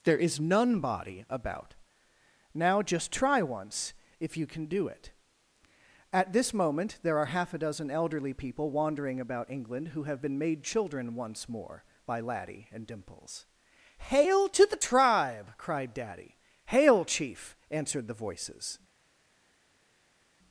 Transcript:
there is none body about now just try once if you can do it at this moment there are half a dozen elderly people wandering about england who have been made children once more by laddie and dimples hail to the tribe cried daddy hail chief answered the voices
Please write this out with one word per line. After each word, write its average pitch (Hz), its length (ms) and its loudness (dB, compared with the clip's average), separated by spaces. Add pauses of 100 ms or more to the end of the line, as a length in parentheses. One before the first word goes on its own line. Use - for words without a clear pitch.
there 160 140 6
is 165 220 0
none 202 400 2
body 101 500 -4
about 113 460 -8 (760)
now 180 280 4
just 175 300 -2
try 269 300 4
once 110 520 -6 (260)
if 160 160 -6
you 156 120 -4
can 160 180 -8
do 165 220 -2
it - 240 -12 (1000)
at 185 220 2
this 247 200 2
moment 175 500 0
there 160 160 4
are 147 80 2
half 175 260 -2
a 165 60 -6
dozen 151 320 -4
elderly 151 420 -2
people 143 380 -4
wandering 143 480 -2
about 120 300 -6
england 131 400 -8
who 151 140 -6
have 143 180 -4
been 139 180 -2
made 156 240 -2
children 143 500 -4
once 113 340 -8
more 107 380 -10 (220)
by 117 120 -2
laddie 104 520 -8
and 110 160 -12
dimples - 580 -16 (540)
hail 381 500 4
to 381 160 8
the - 160 -6
tribe 175 800 2
cried 135 360 -4
daddy 95 440 -10 (300)
hail 240 380 8
chief - 520 -6 (120)
answered 143 380 -4
the 110 160 -8
voices - 560 -8 (1700)